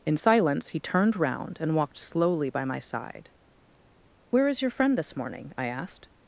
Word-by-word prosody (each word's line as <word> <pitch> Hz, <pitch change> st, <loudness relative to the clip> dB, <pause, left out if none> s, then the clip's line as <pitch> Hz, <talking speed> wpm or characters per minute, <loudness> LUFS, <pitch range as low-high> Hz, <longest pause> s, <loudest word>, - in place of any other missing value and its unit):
In 155 Hz, -, +2 dB
silence 160 Hz, -3 st, +4 dB
he 160 Hz, -, -4 dB
turned 200 Hz, +7 st, +2 dB
round 155 Hz, -6 st, -2 dB
and 160 Hz, 0 st, 0 dB
walked 150 Hz, -2 st, 0 dB
slowly 170 Hz, -4 st, 0 dB
by 135 Hz, -, -3 dB
my 130 Hz, -, -3 dB
side. -, -, -9 dB, 1.0 s
"Where 265 Hz, +3 st, +5 dB
is 275 Hz, -2 st, -1 dB
your 260 Hz, -1 st, +1 dB
friend 265 Hz, +1 st, +3 dB
this 150 Hz, -, -5 dB
morning?" 130 Hz, -1 st, -8 dB
I 130 Hz, -1 st, -2 dB
asked. 135 Hz, +10 st, -8 dB
160 Hz, 180 wpm, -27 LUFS, 145-225 Hz, 1.0 s, Where